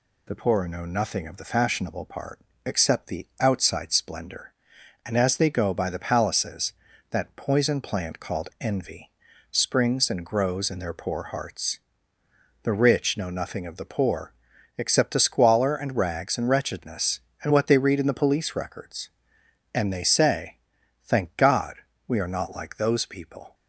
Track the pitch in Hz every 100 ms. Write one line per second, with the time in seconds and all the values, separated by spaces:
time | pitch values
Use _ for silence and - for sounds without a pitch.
0 | _ _ - 98 123 107 90 85 85 92
1 | 107 98 80 90 - 117 120 - 87 87
2 | - - - - _ _ - - - 120
3 | - 85 - _ 131 127 - 80 78 -
4 | - 80 82 - - _ _ - - _
5 | - 117 131 - 160 127 101 92 92 90
6 | - 120 107 - - 73 - _ _ -
7 | _ 107 90 - - 143 139 143 - 98
8 | 82 - - 80 80 _ 113 101 - 82
9 | - _ _ - _ - - 131 120 127
10 | - 95 85 107 95 92 98 87 90 80
11 | - 80 - 80 78 - - - _ _
12 | _ _ _ _ _ _ - 104 120 101
13 | - - 90 90 87 101 87 90 - -
14 | 131 82 82 _ _ - _ - 120 -
15 | 117 131 - - 117 113 135 147 139 131
16 | 90 82 87 - 120 135 - 92 - 80
17 | - - _ _ 147 143 - 139 139 139
18 | 139 135 143 147 156 - - - - -
19 | - _ _ _ _ _ _ 123 101 92
20 | 87 - 156 82 87 _ _ _ _ _
21 | - 113 87 - 135 123 76 - _ _
22 | - 117 90 92 85 - 82 - 107 117
23 | - 95 82 - - _